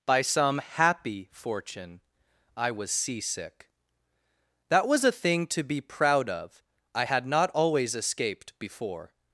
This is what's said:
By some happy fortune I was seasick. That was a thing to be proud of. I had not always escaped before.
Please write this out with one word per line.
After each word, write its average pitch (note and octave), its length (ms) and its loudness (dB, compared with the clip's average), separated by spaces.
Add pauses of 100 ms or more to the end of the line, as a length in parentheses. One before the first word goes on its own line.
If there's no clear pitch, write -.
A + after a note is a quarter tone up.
By C3 160 4
some C#3+ 360 2
happy C#3 760 0
fortune F#2+ 680 -8 (540)
I A#2+ 160 -2
was G#2 200 -6
seasick. - 800 -6 (1000)
That F#3 180 4
was C4+ 160 4
a C4 80 6
thing E3+ 360 0
to - 160 -4
be C#3 180 -4
proud C#3+ 480 2
of. E2+ 340 -10 (320)
I B2 100 0
had B2+ 240 0
not D#3 240 2
always D3 440 2
escaped A2+ 640 -4
before. F#2 560 -10 (180)